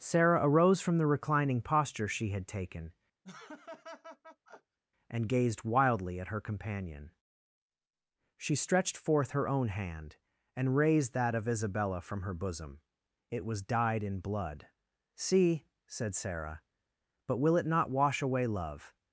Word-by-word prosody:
Sarah 170 -1 +5
arose 165 +5 +6
from 175 -2 +1
the 160 - +3
reclining 145 -3 +2
posture 140 -6 0
she 110 +1 -2
had 100 -1 -6
taken, 90 -5 -9 2.2
and 115 -2 -3
gazed 120 -4 +1
wildly 115 -7 +2
at 90 - -9
her 105 -1 -5
companion. 100 -9 -8 1.3
She 150 - -1
stretched 185 +7 +1
forth 145 -4 +1
her 140 -1 -1
own 135 -3 +1
hand, 85 -7 -8 0.4
and 130 +1 0
raised 150 -4 +4
that 120 -2 0
of 115 -1 -2
Isabella 105 -5 -2
from 100 +2 -8
her 95 0 -6
bosom. 80 -5 -8 0.5
It - - -5
was 110 -3 -5
dyed 115 +1 0
in 100 -3 -5
blood. 95 -8 -6 0.5
"See," 175 -5 +3 0.2
said 105 -6 -5
Sarah, 80 -6 -6 0.7
"but - - -1
will 160 +4 +4
it 170 - +1
not 165 -4 +2
wash 140 +2 +2
away 130 -2 0
love? 80 -9 -7
115 Hz, 140 wpm, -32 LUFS, 95-145 Hz, 2.2 s, arose